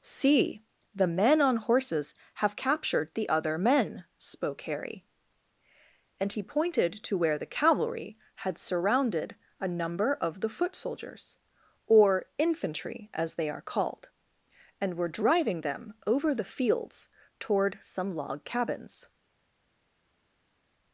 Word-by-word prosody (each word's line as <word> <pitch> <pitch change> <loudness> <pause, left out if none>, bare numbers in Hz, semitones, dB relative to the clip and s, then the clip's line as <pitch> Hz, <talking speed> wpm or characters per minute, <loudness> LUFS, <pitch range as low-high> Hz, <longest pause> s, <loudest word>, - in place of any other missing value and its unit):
"See, 270 -6 +4 0.3
the 195 -1 +4
men 210 - +5
on 260 -4 +5
horses 225 - +1 0.2
have 205 -1 0
captured 265 - 0
the 220 - -3
other 155 0 +1
men," 250 +9 +2
spoke - - -4
Harry. - - -6 1.1
And 200 +1 +1
he 210 - -3
pointed 215 - 0
to 200 - 0
where 160 -3 +2
the - - -7
cavalry 390 - +1 0.2
had 185 -3 -4
surrounded 195 - +1 0.2
a 190 - -2
number 175 +9 0
of 165 - -4
the 220 - 0
foot 355 - -2
soldiers, - - -6 0.5
or 205 -4 +7
infantry, 220 - -2
as 160 0 -1
they 160 -3 -1
are 150 - -7
called, - - -3 0.7
and 190 -3 -2
were 175 0 0
driving 215 - +2
them 155 +9 -5
over 285 +7 +3
the 220 -6 -3
fields 455 - -1 0.3
toward 200 -2 +1
some 185 -1 -3
log 145 -1 -6
cabins. 240 0 -2
205 Hz, 125 wpm, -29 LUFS, 170-260 Hz, 1.1 s, or